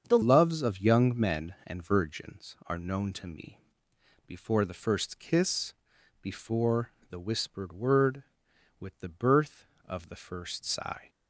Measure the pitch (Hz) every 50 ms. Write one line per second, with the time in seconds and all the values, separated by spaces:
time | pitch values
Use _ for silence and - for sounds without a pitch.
0 | _ - 240 233 113 117 127 151 170 165 165 156 147 117 101 92 95 110 117 117
1 | 127 123 120 120 113 95 80 78 78 85 - _ - - 87 90 85 - 101 101
2 | 85 76 - - - - - 92 - - - _ - - 87 85 87 90 95 98
3 | 101 98 95 - - 87 80 - - - - _ _ _ _ _ _ _ _ _
4 | _ _ _ _ _ _ 87 - - - 110 107 101 87 90 - - 113 104 95
5 | - - - _ - - 165 170 185 - - - - - _ _ _ _ _ _
6 | _ _ _ _ _ 101 - - - - 117 113 117 117 117 117 120 - _ _
7 | _ _ - 87 87 101 113 - - - _ 98 98 90 85 92 117 131 139 135
8 | 135 131 131 139 - _ _ _ _ _ _ _ _ _ _ _ - 95 _ _
9 | - 90 82 _ - 123 135 147 151 - - - _ _ _ _ _ - 92 87
10 | - - 101 - - - 92 90 87 - - - - - - - - - - -
11 | - _ _ _ _